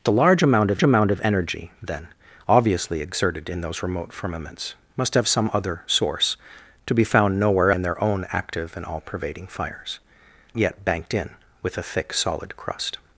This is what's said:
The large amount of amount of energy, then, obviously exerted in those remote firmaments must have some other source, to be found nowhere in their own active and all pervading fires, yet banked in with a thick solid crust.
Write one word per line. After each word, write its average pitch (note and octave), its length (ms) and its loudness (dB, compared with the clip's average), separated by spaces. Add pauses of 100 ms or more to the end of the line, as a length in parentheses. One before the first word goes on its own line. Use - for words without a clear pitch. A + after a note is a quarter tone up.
The - 80 4
large D#3+ 300 6
amount A2 300 4
of G2 100 0
amount G#2+ 300 4
of F2+ 120 -2
energy, F#2+ 480 -2 (120)
then, E2 240 -8 (420)
obviously G2 520 4
exerted E2 480 -4
in F2 120 -6
those E2 220 -6
remote F#2 280 -4
firmaments E2 640 -10 (220)
must B2+ 180 -4
have A#2+ 120 4
some G#2+ 260 0
other F#2+ 320 -2
source, - 520 -2 (500)
to B2+ 80 0
be A#2 80 4
found G#2 360 4
nowhere G2 320 4
in F#2 120 2
their F2 200 -2
own G2+ 280 0
active E2+ 440 -6
and E2+ 80 -8
all D#2+ 180 -8
pervading D#2+ 440 -8
fires, - 540 -10 (580)
yet - 260 0
banked E2 300 -2
in G2 160 -2 (320)
with - 160 -4
a F2 60 -6
thick - 300 -4
solid E2+ 440 -4
crust. - 400 -8 (200)